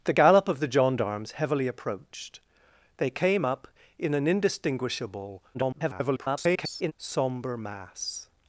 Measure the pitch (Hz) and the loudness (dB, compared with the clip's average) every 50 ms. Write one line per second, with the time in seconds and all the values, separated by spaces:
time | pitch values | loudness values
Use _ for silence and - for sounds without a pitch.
0 | _ - 147 180 165 160 190 196 190 196 165 131 151 131 117 139 131 131 131 117 | _ 2 4 8 8 10 8 8 6 4 -2 -2 -2 2 4 4 4 4 2 0
1 | 110 101 104 104 107 - - - 156 147 151 139 131 127 123 - - 131 104 95 | 0 -2 -2 -6 -8 -10 -6 -6 -2 -2 0 -2 -2 -4 -4 -6 -6 -6 -6 -6
2 | - _ - - - - - - _ _ _ _ _ _ _ _ _ _ _ - | -10 _ -16 -16 -16 -16 -18 -20 _ _ _ _ _ _ _ _ _ _ _ -2
3 | 147 131 - - 180 185 196 202 147 127 135 - - - _ _ - _ _ - | -2 -2 0 2 2 2 4 2 2 0 -2 -4 -8 -20 _ _ -20 _ _ -4
4 | - 151 147 143 139 156 180 208 190 185 - - - 160 131 120 127 120 - - | -2 0 0 2 2 2 2 4 2 0 -2 0 -2 -2 -2 0 -2 -4 -4 -6
5 | 127 104 95 101 98 101 98 92 _ _ _ - 127 131 131 151 165 151 110 92 | -6 -8 -8 -10 -10 -10 -12 -16 _ _ _ -2 -2 -2 -2 -2 -4 -4 -4 -2
6 | 127 131 135 123 - 135 139 139 - 175 180 - - - - - 151 156 - _ | -2 -2 -2 -2 -2 -4 -4 0 0 0 0 0 -4 -8 -6 -4 -4 -6 -6 _
7 | - - - 160 131 131 127 123 120 131 123 117 110 101 104 98 92 - - - | -10 -4 -2 0 0 0 -2 -4 -6 -6 -6 -6 -8 -10 -10 -12 -14 -16 -12 -10
8 | - - - - - _ _ _ _ | -10 -10 -10 -12 -14 _ _ _ _